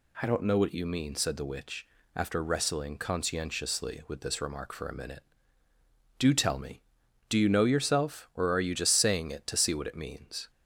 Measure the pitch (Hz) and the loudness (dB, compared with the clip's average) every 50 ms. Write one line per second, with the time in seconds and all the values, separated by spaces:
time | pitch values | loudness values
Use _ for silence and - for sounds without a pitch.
0 | _ _ _ - - 113 120 - - 101 101 101 101 - - 85 87 85 85 85 | _ _ _ -6 0 0 0 2 2 4 4 4 4 4 2 -4 -4 -2 -2 -4
1 | 78 73 69 - - 82 73 71 71 69 67 - - - - - - _ _ _ | -4 -4 -4 -2 -2 -2 -2 -4 -6 -6 -6 -8 -8 -10 -12 -12 -12 _ _ _
2 | _ _ _ 87 87 - - 85 80 80 82 80 - - 85 76 71 73 73 - | _ _ _ -6 -6 -2 -2 -2 0 2 0 0 2 -2 -2 -2 -4 -6 -6 -6
3 | - - 92 85 82 - - 80 80 78 - - 73 71 - - - 65 - 73 | -2 -2 -2 0 -2 -2 -2 -2 -4 -4 -4 -6 -4 -4 -4 -4 -4 -6 -8 -8
4 | 76 - 78 69 - - - - 73 71 71 69 67 - - - 69 65 65 65 | -10 -10 -10 -8 -4 -6 -4 -4 -4 -6 -6 -8 -10 -10 -8 -8 -8 -8 -6 -8
5 | 64 65 67 - _ _ _ _ _ _ _ _ _ _ _ _ _ _ _ _ | -10 -10 -10 -12 _ _ _ _ _ _ _ _ _ _ _ _ _ _ _ _
6 | _ _ _ _ 127 131 143 - - 90 69 65 67 65 - - _ _ _ _ | _ _ _ _ 4 6 6 6 2 2 0 -2 -6 -12 -14 -16 _ _ _ _
7 | _ _ _ _ _ _ 110 110 107 104 98 101 107 123 135 143 139 - 147 143 | _ _ _ _ _ _ 2 4 6 6 6 6 6 4 4 2 2 2 2 2
8 | 147 151 - - - _ _ - 90 87 90 92 92 90 90 85 85 - - - | 2 0 -4 -14 -20 _ _ 0 0 2 2 2 2 0 -2 0 2 4 4 6
9 | - 110 98 85 82 76 69 - _ - - - - - 82 73 71 - - 80 | 6 4 4 2 -2 -6 -8 -8 _ -4 0 0 2 2 0 -2 -2 -6 -6 -8
10 | 76 67 76 76 - _ - - - - _ _ _ | -8 -8 -10 -14 -16 _ -12 -12 -12 -12 _ _ _